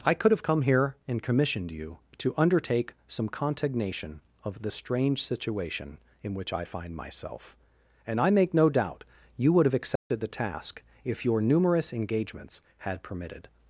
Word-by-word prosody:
I 165 - +4
could 220 +6 +4
have 220 - +3
come 155 -1 +2
here 135 +1 +3
and 115 -3 -3
commissioned 125 - +1
you 80 +1 -11 0.2
to 130 - -1
undertake 155 -8 +2
some 110 +9 -1
contignation 120 - -3 0.2
of 105 +2 -8
the 105 - -4
strange 130 +5 0
situation 85 - -4 0.2
in 105 -1 -6
which 95 -1 -5
I 90 -2 -4
find 85 -1 -10
myself, 80 - -6 0.5
and 115 +1 -2
I 190 - +5
make 190 -4 +4
no 160 -1 +7
doubt 125 - -1 0.3
you 145 +7 +5
would 170 -2 +7
have 135 -1 +3
accepted 130 - +1
the - - -4
task - - -4 0.2
if - - -4
your 115 -2 +2
numerous 160 +5 +4
engagements 110 -1 -3 0.2
had 95 -2 -6
permitted. 90 -4 -11
120 Hz, 165 wpm, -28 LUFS, 95-145 Hz, 0.5 s, no